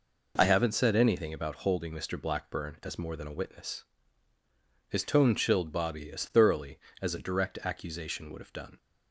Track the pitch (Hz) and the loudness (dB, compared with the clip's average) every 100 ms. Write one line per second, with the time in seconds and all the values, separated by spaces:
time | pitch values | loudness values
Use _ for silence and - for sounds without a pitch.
0 | _ _ _ - 92 98 113 - 120 104 | _ _ _ 2 6 6 4 2 2 4
1 | 120 85 80 78 78 - 98 90 80 80 | 4 2 -4 -6 -6 -2 -2 0 -2 -6
2 | - 82 80 76 _ 80 73 73 - - | -6 -6 -2 -4 _ -6 -6 -10 -10 -6
3 | 82 78 73 76 - - - - _ _ | -6 -6 -6 -6 -6 -8 -10 -12 _ _
4 | _ _ _ _ _ _ _ _ _ 98 | _ _ _ _ _ _ _ _ _ -4
5 | - 147 135 107 - 101 80 85 82 78 | 2 4 4 4 2 2 0 -4 -4 -6
6 | 76 - - 113 107 78 71 - - - | -10 -8 2 6 6 4 -4 -14 -20 -6
7 | 92 - - 92 95 - 92 - 85 80 | -4 -4 -2 -2 -2 -4 -6 -6 -8 -8
8 | 78 - 78 - - 78 76 - _ _ | -8 -8 -8 -12 -12 -12 -14 -18 _ _
9 | _ | _